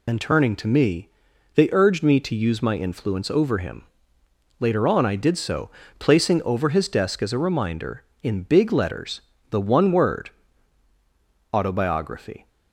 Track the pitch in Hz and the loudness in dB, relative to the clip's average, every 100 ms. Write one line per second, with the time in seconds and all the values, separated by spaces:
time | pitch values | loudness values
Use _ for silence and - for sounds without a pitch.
0 | - 117 - 156 131 101 110 135 120 85 | -4 -4 0 2 2 0 0 2 2 0
1 | - _ _ _ _ - 156 190 202 170 | -10 _ _ _ _ 2 4 4 2 4
2 | 151 139 - 110 110 113 117 98 90 87 | 2 2 0 -2 0 0 -2 -2 -4 -4
3 | 104 95 - 147 147 104 82 55 - _ | -4 -4 -2 -2 0 -2 -4 -12 -20 _
4 | _ _ _ _ _ _ 120 107 127 208 | _ _ _ _ _ _ -2 0 2 2
5 | 117 101 139 175 - 76 - - - _ | 0 0 -2 -2 -6 -6 -8 -18 -20 _
6 | - 156 - 170 - 120 147 175 185 110 | 4 4 4 0 0 -2 0 0 0 -2
7 | 92 - 101 120 175 165 92 80 64 - | -2 -4 -4 -2 -2 -2 -4 -6 -8 -12
8 | _ _ 131 98 92 165 220 170 87 - | _ _ -4 -4 4 4 4 0 -2 -6
9 | - - _ _ _ 107 101 131 196 180 | -12 -14 _ _ _ -4 2 2 4 2
10 | 123 50 - _ _ _ _ _ _ _ | 0 -2 -10 _ _ _ _ _ _ _
11 | _ _ _ _ _ 110 95 95 92 80 | _ _ _ _ _ -2 -2 -2 -2 -2
12 | 82 - - - _ _ _ | -6 -14 -14 -18 _ _ _